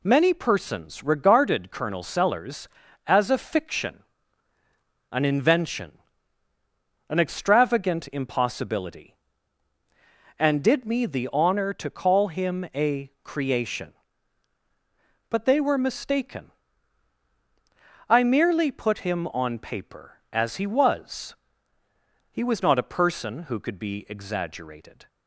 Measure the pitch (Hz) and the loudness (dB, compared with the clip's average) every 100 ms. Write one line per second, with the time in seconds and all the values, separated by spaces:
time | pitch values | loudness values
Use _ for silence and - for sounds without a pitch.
0 | 185 269 359 330 - 196 - 98 80 - | 4 4 4 2 0 0 -2 -8 -8 -8
1 | 139 151 190 233 254 127 92 - 113 95 | -2 2 6 6 4 -2 -4 -8 -6 -6
2 | 90 175 185 90 98 147 - _ - _ | -4 0 0 -2 -8 -14 -18 _ -20 _
3 | - 190 202 262 - 311 - - 98 73 | 2 2 4 -2 0 -4 -4 -8 -8 -10
4 | _ _ _ _ _ _ _ _ _ _ | _ _ _ _ _ _ _ _ _ _
5 | _ 127 143 143 135 170 165 - 82 _ | _ -2 0 2 2 2 0 -8 -12 _
6 | _ _ _ _ _ _ _ _ _ _ | _ _ _ _ _ _ _ _ _ _
7 | _ 160 160 - - 214 247 233 185 165 | _ 0 0 -2 4 6 6 2 0 -4
8 | - 143 131 - 123 - 107 107 90 78 | -6 -8 -4 0 -2 -2 -4 -4 -4 -12
9 | 76 _ _ _ _ _ _ _ _ _ | -20 _ _ _ _ _ _ _ _ _
10 | _ _ _ _ 156 147 151 269 220 240 | _ _ _ _ 0 4 2 2 0 -4
11 | 226 131 123 143 170 202 196 196 - - | -2 -4 -2 0 0 0 -4 -6 -10 -2
12 | 185 196 202 156 185 180 185 139 151 139 | 2 2 2 -2 -4 -4 -6 -2 -2 -2
13 | 135 _ - 151 135 123 117 - 80 _ | -8 _ -10 -4 0 0 -2 -8 -12 _
14 | _ _ _ _ _ _ _ _ _ _ | _ _ _ _ _ _ _ _ _ _
15 | _ _ _ 220 262 294 285 277 254 - | _ _ _ -2 2 2 2 0 0 -4
16 | - 277 269 - 131 _ _ _ _ _ | -2 -4 -2 -12 -14 _ _ _ _ _
17 | _ _ _ _ _ _ _ _ _ - | _ _ _ _ _ _ _ _ _ -20
18 | - 240 240 262 349 330 311 - 220 214 | 4 4 6 4 4 2 0 0 -2 -2
19 | 180 175 170 123 127 117 - 107 - 80 | -2 -2 -4 -2 -4 -4 -8 -10 -10 -20
20 | 76 _ _ 113 113 - 202 240 269 87 | -20 _ _ -2 -2 -4 -4 2 2 0
21 | - - - - _ _ _ _ _ _ | -8 -16 -16 -20 _ _ _ _ _ _
22 | _ _ _ - 247 233 175 127 - - | _ _ _ -6 -2 0 4 2 0 0
23 | 175 - 110 120 160 113 - 95 104 101 | 0 0 -8 -10 -6 -6 -6 -6 -6 -6
24 | - 104 101 104 85 85 80 76 73 - | -8 -12 -6 -6 -6 -10 -16 -18 -20 -20
25 | - _ | -20 _